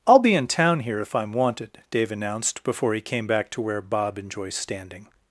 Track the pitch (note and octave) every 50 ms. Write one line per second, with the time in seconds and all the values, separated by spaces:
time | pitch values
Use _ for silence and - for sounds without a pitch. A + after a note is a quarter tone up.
0 | _ - A3 C4 A#3+ A#3 G3+ D#3+ B2+ - - - E3 E3+ E3+ D#3 A#2 A#2+ G#2+ G#2+
1 | G#2 - - A#2+ A2 G#2 G#2+ A#2+ B2+ B2 A2+ - A#2 G#2+ - - _ _ - A#2
2 | A2+ G#2 A2 G#2 G#2 G#2 G#2 A2+ A2+ - - - _ B2+ A#2 - C3+ A#2 G#2+ A2
3 | - - C3 A#2+ A2 G#2 A2+ G#2+ G2+ _ - - A2 G#2+ G#2 G#2 G2 F#2+ A2 G#2+
4 | G#2 G#2 G2+ G2+ G2 G2 - G#2 F#2+ F#2+ - - - - G#2+ F#2+ F#2 F#2 F2+ F2+
5 | G#3+ - _ _ _ _